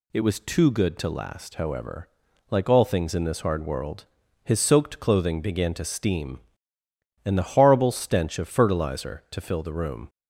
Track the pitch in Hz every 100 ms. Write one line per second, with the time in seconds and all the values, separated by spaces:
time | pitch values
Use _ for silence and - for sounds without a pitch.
0 | _ - 110 101 - - 160 107 90 -
1 | 85 73 50 - - - 80 65 58 50
2 | - _ _ _ _ 101 95 123 117 95
3 | 82 87 82 76 85 78 78 69 73 101
4 | _ _ _ _ - 117 - 147 147 -
5 | - 98 85 82 82 85 85 82 - -
6 | 107 87 69 65 _ _ _ _ _ _
7 | _ _ 101 95 87 - 139 131 127 -
8 | - 98 82 - 87 - 110 90 76 67
9 | 64 - _ - - 85 80 80 80 60
10 | 58 _